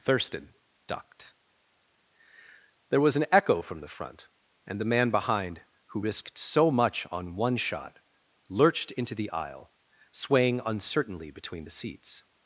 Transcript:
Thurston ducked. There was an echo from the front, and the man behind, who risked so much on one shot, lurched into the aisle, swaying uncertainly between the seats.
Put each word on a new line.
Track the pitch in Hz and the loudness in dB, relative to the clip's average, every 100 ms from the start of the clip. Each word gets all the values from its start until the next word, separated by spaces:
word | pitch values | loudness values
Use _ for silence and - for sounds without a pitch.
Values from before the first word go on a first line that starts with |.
Thurston | - 131 - 76 73 _ _ _ - | 2 2 0 -6 -12 _ _ _ -10
ducked. | - - _ - _ _ _ _ _ _ _ _ _ _ - - - _ _ _ | -10 -10 _ -20 _ _ _ _ _ _ _ _ _ _ -20 -20 -20 _ _ _
There | 139 | 4
was | 151 | 4
an | 143 151 | 2 4
echo | 196 - 90 | 4 6 0
from | - 85 | -2 -12
the | 73 | -12
front, | - 69 - - _ _ _ | -12 -12 -12 -20 _ _ _
and | - 101 | -10 -4
the | |
man | 110 120 123 | 0 2 4
behind, | 107 110 107 92 85 _ _ _ | 2 2 0 -2 -8 _ _ _
who | 107 | -4
risked | 107 101 - - | -4 -4 -10 -8
so | - 151 160 | 0 4 4
much | 123 120 - - | 4 2 0 -8
on | 87 90 | -8 -8
one | 87 120 120 | -2 0 0
shot, | - 80 67 _ _ _ _ _ _ | -2 -6 -10 _ _ _ _ _ _
lurched | 95 156 - - | 4 4 4 -8
into | - 120 | -6 -6
the | 110 104 | -6 -6
aisle, | 82 73 67 - _ _ _ _ | -6 -8 -12 -18 _ _ _ _
swaying | - - 135 127 123 | -14 2 4 6 2
uncertainly | 113 107 - 151 113 90 78 | -2 -4 -2 -2 -2 -8 -12
between | 69 - 85 | -12 -12 -12
the | 78 | -10
seats. | - 113 - - - _ _ | -8 -10 -12 -14 -14 _ _